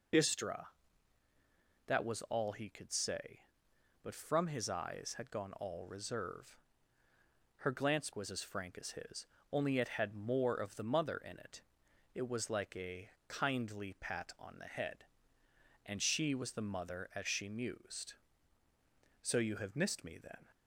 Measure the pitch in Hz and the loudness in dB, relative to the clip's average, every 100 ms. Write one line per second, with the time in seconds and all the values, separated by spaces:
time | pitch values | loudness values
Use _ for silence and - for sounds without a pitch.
0 | _ 156 151 - 101 - - _ _ _ | _ 6 6 2 -2 -4 -8 _ _ _
1 | _ _ _ _ _ _ _ _ - 131 | _ _ _ _ _ _ _ _ 2 4
2 | 117 110 - 117 107 104 104 - 95 - | 4 -2 0 0 0 -2 -10 -10 -4 -2
3 | - 90 - - - _ _ _ _ _ | 0 -2 -4 -16 -20 _ _ _ _ _
4 | - - - 156 175 143 107 87 - - | -10 -10 2 4 4 0 0 0 -2 -6
5 | - - 117 113 95 - 101 87 95 98 | -6 -8 -4 -4 -4 -6 -6 -6 -8 -6
6 | 107 120 92 50 - - _ _ _ _ | -2 -2 -2 -6 -14 -20 _ _ _ _
7 | _ _ _ _ _ _ 143 127 139 156 | _ _ _ _ _ _ 0 4 4 4
8 | - 104 98 92 - 101 90 - - - | 2 -4 -4 -4 -2 -4 -4 -8 -8 -8
9 | - - - - _ 143 143 131 120 - | -8 -10 -12 -20 _ 2 4 4 4 2
10 | 107 104 107 131 127 113 104 - 107 151 | 0 0 2 4 6 4 0 -2 2 4
11 | 143 98 98 87 - - _ _ _ _ | 4 -2 -6 -12 -14 -16 _ _ _ _
12 | _ - 123 120 - 107 95 92 90 90 | _ -4 0 0 2 0 0 -4 -4 -6
13 | 101 - _ - 143 131 110 104 101 95 | -10 -20 _ 0 2 2 0 -4 -6 -6
14 | - 90 92 - - 90 90 - 101 - | -4 -4 -6 -12 -14 -12 -8 -4 -4 -4
15 | - _ _ _ _ _ - - - 101 | -20 _ _ _ _ _ -20 -18 -6 0
16 | - - 151 135 123 - 104 95 85 90 | 2 4 2 2 0 -2 -2 -2 -2 -6
17 | 95 101 95 - 101 110 120 - - - | -4 -4 0 0 0 -2 -2 -4 -10 -10
18 | - - _ _ _ _ _ _ _ _ | -10 -14 _ _ _ _ _ _ _ _
19 | _ _ - 123 113 101 101 139 202 - | _ _ 2 4 4 0 -2 2 0 0
20 | 82 82 - - - _ | -8 -12 -14 -16 -18 _